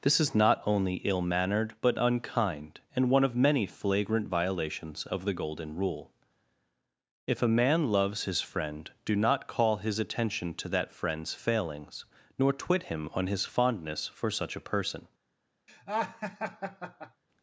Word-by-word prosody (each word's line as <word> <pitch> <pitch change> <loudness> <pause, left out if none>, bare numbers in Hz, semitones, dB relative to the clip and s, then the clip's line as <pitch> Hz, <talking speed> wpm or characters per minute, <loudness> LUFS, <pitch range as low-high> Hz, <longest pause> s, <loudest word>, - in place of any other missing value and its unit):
This 140 +4 +5
is 155 -3 +2
not 110 0 +5
only 95 -3 +2
ill 95 0 0
mannered, 95 +5 0
but 125 +1 +3
unkind, 110 -10 0
and 125 0 +3
one 135 0 +6
of 130 -3 +1
many 130 -4 +4
flagrant 105 +3 0
violations 85 -3 -2
of 95 0 -4
the 100 - +1
Golden 80 -2 -6
Rule. 95 0 -3 1.2
If - - 0
a 115 -1 +4
man 135 +3 +4
loves 100 +1 +2
his 95 -4 +1
friend, 75 +1 -5 0.2
do 105 - +1
not 115 +7 +2
call 110 -3 +2
his 105 +1 -2
attention 110 -6 -2
to - - -6
that - - 0
friend's 80 -1 -3
failings, 85 -11 -3 0.3
nor 135 +1 +4
twit 180 +5 0
him 75 -1 -5
on 95 0 -1
his 100 0 0
fondness 100 -12 0
for - - -3
such - - -3
a - - -10
person. - - -2
100 Hz, 150 wpm, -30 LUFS, 85-120 Hz, 1.2 s, one